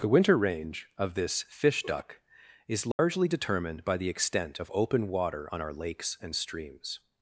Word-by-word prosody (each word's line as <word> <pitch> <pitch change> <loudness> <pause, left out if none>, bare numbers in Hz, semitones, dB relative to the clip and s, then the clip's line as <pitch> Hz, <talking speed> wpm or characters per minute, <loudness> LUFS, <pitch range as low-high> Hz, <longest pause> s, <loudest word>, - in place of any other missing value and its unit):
The - - +2
winter 190 - +8
range 80 - -1
of 95 -3 -1
this - - 0
"fish 150 -1 +3
duck" - - -5 0.5
is 110 0 0
largely 170 +8 +3
determined 90 - -1
by 95 -2 +2
the 90 0 -2
extent 90 - 0
of - - -7
open 115 0 +2
water 90 -5 -2
on 85 - -5
our 75 -1 -4
lakes 80 +2 -4
and - - -7
streams. 75 -3 -5
95 Hz, 175 wpm, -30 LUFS, 80-125 Hz, 0.5 s, winter